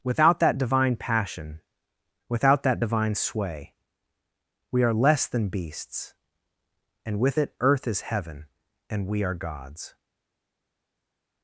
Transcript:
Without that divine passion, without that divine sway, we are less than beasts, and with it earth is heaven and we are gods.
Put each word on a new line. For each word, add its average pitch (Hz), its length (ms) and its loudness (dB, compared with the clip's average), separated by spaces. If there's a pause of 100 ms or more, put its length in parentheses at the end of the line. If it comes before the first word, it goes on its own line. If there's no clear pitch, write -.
Without 156 360 4
that 151 180 4
divine 131 380 2
passion, 85 640 -4 (680)
without 135 360 4
that 117 180 2
divine 110 380 0
sway, 85 580 -6 (960)
we 123 140 2
are 113 100 2
less 139 320 2
than 110 220 -2
beasts, - 680 -8 (920)
and 104 140 -4
with 135 220 2
it 151 240 -2
earth 135 260 2
is 104 140 -2
heaven 82 420 -6 (460)
and 104 180 -2
we 104 160 0
are 92 100 -2
gods. 76 600 -10 (1500)